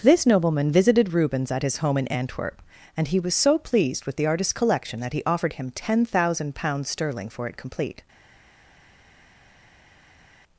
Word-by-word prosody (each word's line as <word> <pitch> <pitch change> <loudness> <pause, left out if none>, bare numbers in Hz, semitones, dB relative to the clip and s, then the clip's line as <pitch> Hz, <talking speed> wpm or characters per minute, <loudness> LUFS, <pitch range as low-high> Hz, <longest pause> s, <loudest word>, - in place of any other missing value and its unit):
This 295 +7 +7
nobleman 165 - +3
visited 195 +3 +5
Rubens 135 -6 0
at 130 +1 -2
his 140 -2 -1
home 150 -3 0
in 135 -1 -1
Antwerp 125 0 -5 0.4
and 160 -3 -1
he 190 - +2
was 180 -1 -1
so 290 +3 +5
pleased 200 - 0
with 135 - -5
the 150 - -1
artist's 165 +5 +1
collection 140 - -1
that 125 +2 -7
he - - -3
offered 170 -1 0
him 130 -3 -8
ten 225 +2 0
thousand 170 - 0
pounds 140 -3 -3
sterling 145 -8 -4
for 120 +1 -7
it - - -15
complete. 130 - -7
155 Hz, 165 wpm, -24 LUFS, 135-185 Hz, 0.4 s, This